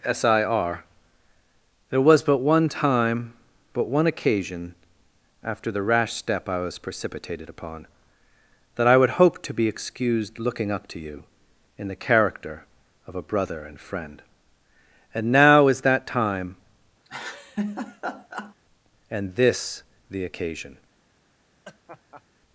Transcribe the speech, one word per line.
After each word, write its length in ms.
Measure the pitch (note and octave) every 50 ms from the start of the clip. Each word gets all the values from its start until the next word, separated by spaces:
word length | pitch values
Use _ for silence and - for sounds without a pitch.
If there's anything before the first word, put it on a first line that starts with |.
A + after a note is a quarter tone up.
| -
S 220 | B2 A#2+ - -
I 160 | A#2+ A2 G#2+
R, 420 | G#2+ G2 A#2 G#2+ F2+ E2+ E2+ E2 - _ _ _ _ _ _ _ _ _ _ _ _ _ _ _ _ _ _ _ _ _
There 100 | C3 C3
was 220 | C3+ D3+ D#3+ D3 -
but 140 | - C#3
one 320 | B2 C3 D3 D#3+ D#3+ D#3+ D#3
time, 680 | - - - C#3 C3 A#2+ A#2 A2+ A#2 A#2+ A#2+ A#2 - _ _ _ _ _ _ _
but 160 | _ B2+ A2+
one 200 | F#2+ B2+ D3 D#3+
occasion, 680 | E3 D#3+ - - C#3 A2 G2+ F2 E2+ F2+ F2 F2 F2 F2 _ _ _ _ _ _ _ _ _ _ _ _ _ -
after 280 | A2 G#2+ - - A#2
the 120 | G2 G2+ G2
rash 280 | G#2+ A#2 A#2 A2+ A2 -
step 360 | - - - G#2+ F#2 - G2+
I 80 | F#2
was 220 | F2+ F2+ F2 - -
precipitated 720 | - - - - - F#2+ - D2+ - - E2+ D#2 D#2+ D#2
upon, 360 | - - - E2 D#2+ D#2+ D#2 _ _ _ _ _ _ _ _ _ _ _ _ _ _ _ _ _ _
that 100 | - A#2+
I 100 | A#2+ B2+
would 140 | C3 C3 B2
hope 320 | - - F3+ F3 - - -
to 100 | - A#2
be 140 | A#2 A2+
excused 720 | A2 G2+ - - - _ - B2+ A#2+ A#2 A2+ G#2+ F#2+ - -
looking 320 | A2+ B2 - - A2 G2+
up 160 | G#2 F#2+ -
to 120 | - - E2+
you 260 | D#2 D2+ D2 C#2+ - _ _ _ _ _ _ _ _ _ _
in 100 | - G#2
the 80 | F#2+ F#2+
character 720 | - - - A#2+ A2+ G#2+ F#2 - - - D#2 D#2 D#2 - _ _ _ _ _ _ _ _
of 80 | - F2
a 80 | F#2
brother 400 | E2 - G#2+ G2+ F#2+ F2+ E2+ D#2
and 160 | D2+ D2+ D2 C#2+
friend. 440 | - - G2+ F2+ D#2+ D2+ D2 C#2+ _ _ _ _ _ _ _ _ _ _ _ _ _ _ _ _ _ _ _
And 180 | A2+ G#2+ A#2
NOW 360 | B2+ C#3 C#3+ D3 D3 D3+ C#3+ C3+
is 140 | C3 -
that 240 | - C3+ C3 C3 -
time, 500 | - - B2+ A2+ G#2 G2 F#2+ F#2 F2+ F#2+ _ _ _ _ _ _ _ _ _ _ _ - - - - - - - - - G#3 G#3 G#3 - C#4 A#3+ - - _ - - - - - _ - - G#3 G#3 _ _ _ _ _ _ _ _ _ _ _ _
and 280 | A#2 G#2 G2 F#2+ F#2
THIS 480 | G#2+ B2+ A#2+ - - - - - - _ _ _ _ _ _
the 140 | G2 F#2+ F#2
occasion. 560 | E2+ - - F2+ E2+ D#2+ - - C#2+ C#2 _ _ _ _ _ _ _ _ _ _ _ _ _ _ _ _ _ _ - _ _ _ - E3+ _ _ _ - C3+ _ _ _ _ _ _